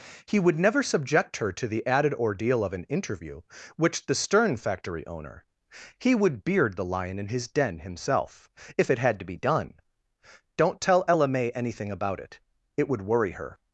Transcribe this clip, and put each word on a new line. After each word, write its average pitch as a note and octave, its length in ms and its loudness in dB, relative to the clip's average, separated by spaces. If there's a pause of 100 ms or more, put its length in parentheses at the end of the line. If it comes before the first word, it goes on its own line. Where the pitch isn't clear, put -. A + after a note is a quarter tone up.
(240)
He G#3 140 2
would E3+ 180 4
never G#3+ 240 4
subject D3+ 560 0
her G#2 140 -2
to A#2 160 -6
the A2 180 -4
added C#3 300 2
ordeal A2 480 0
of F#2 100 -2
an F2+ 120 -8
interview E2+ 560 -6 (340)
which - 320 0
the C#3 80 2
stern G3+ 420 2
factory F#2 480 -6
owner. D2+ 400 -14 (540)
He B3+ 160 4
would F#3 280 2
beard D#3+ 320 2
the F#2+ 80 -4
lion F#2 360 -4
in G2+ 80 -6
his A#2+ 200 -4
den A2+ 320 -2
himself, - 720 -4 (300)
if C#4+ 100 2
it C3 80 4
had A#2 220 2
to F#2 60 -12
be F2 120 -10
done. B2+ 380 -2 (840)
"Don't E3 240 2
tell F#3 240 4
Ella D#3+ 220 4
May B2+ 220 0
anything A#2 420 -6
about G2 260 -4
it. - 220 -16 (380)
It C#3+ 100 2
would A#2+ 140 -2
worry G#2 300 2
her. D#2 260 -12 (160)